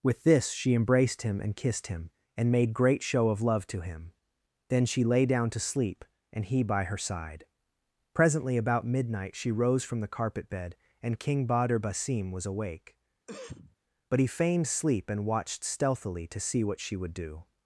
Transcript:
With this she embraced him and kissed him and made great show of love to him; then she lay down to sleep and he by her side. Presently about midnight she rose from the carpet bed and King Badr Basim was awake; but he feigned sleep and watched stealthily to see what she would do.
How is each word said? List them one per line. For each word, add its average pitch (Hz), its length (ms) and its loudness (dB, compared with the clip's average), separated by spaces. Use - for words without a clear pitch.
With 123 200 2
this 156 280 6
she - 220 2
embraced 120 480 4
him 101 180 -2
and 101 160 -4
kissed - 320 -4
him 82 220 -8
and 120 160 2
made 120 220 4
great 127 300 4
show 117 260 2
of 107 140 0
love 113 240 2
to 95 140 -6
him; 85 320 -10
then 127 180 4
she 127 160 0
lay 123 240 4
down 120 240 2
to 113 80 -8
sleep 107 440 -2
and 107 100 -4
he 127 200 0
by 101 220 0
her 92 120 -6
side. 80 480 -8
Presently 143 420 4
about 120 380 0
midnight 113 400 -4
she - 160 -4
rose 120 320 2
from 120 160 -6
the 104 140 -6
carpet 107 360 -4
bed 90 260 -8
and 117 160 -4
King 143 260 0
Badr 120 320 2
Basim 104 540 -4
was 92 160 -6
awake; 98 500 -8
but 131 100 0
he 131 80 4
feigned 170 400 0
sleep 135 420 -2
and 104 160 -4
watched 110 380 -4
stealthily 98 640 -4
to 98 140 -10
see 113 240 -2
what 101 160 -4
she - 160 -6
would 90 160 -6
do. 80 320 -10